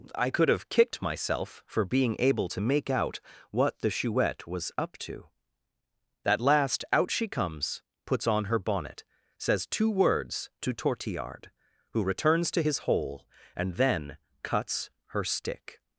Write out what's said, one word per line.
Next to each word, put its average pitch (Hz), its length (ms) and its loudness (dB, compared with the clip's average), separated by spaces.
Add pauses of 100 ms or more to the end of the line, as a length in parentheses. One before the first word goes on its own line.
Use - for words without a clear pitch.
(140)
I 123 140 0
could 151 200 2
have 98 200 2
kicked - 320 4
myself 80 640 -4
for 104 200 0
being 127 340 2
able 110 300 2
to 98 140 -4
make 135 320 0
out 110 300 0 (300)
what 127 280 0
the 107 120 0
Chouette 110 560 -2
was 87 300 -6
up 165 220 -4
to. - 280 -10 (1000)
At 104 160 2
last 139 520 2
out 143 180 2
she 220 180 -2
comes, 80 540 -4 (220)
puts - 220 0
on 107 180 2
her 110 140 0
bonnet, 92 460 -2 (340)
says 104 280 0
two 220 240 0
words 98 600 2 (100)
to 127 120 -2
Tortillard, 85 800 -4 (420)
who 110 100 2
returns 160 480 2
to 165 120 0
his 151 180 0
hole, 76 480 -2 (280)
and 92 200 -2
then 87 440 0 (240)
'cuts - 480 -4 (180)
her 101 160 -4
stick.' - 560 -6 (180)